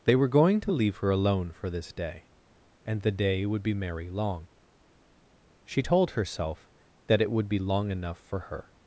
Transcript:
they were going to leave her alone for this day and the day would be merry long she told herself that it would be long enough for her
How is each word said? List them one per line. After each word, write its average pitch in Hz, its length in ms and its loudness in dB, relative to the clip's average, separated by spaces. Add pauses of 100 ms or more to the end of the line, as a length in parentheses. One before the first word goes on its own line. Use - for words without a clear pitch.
they 120 120 6
were 135 120 4
going 165 340 6
to 226 100 -2
leave 110 260 2
her 98 140 0
alone 95 400 2
for - 180 -8
this 85 240 -8
day 82 380 -8 (540)
and 110 160 -4
the 107 100 2
day 95 320 0
would 104 180 -2
be 107 120 0
merry 87 340 -6
long 92 400 -4 (1120)
she - 200 -2
told 175 320 2
herself 87 580 -6 (380)
that 110 140 4
it 107 100 0
would 110 160 0
be 101 120 0
long 98 300 0
enough 87 300 -6
for - 200 -8
her - 340 -12 (140)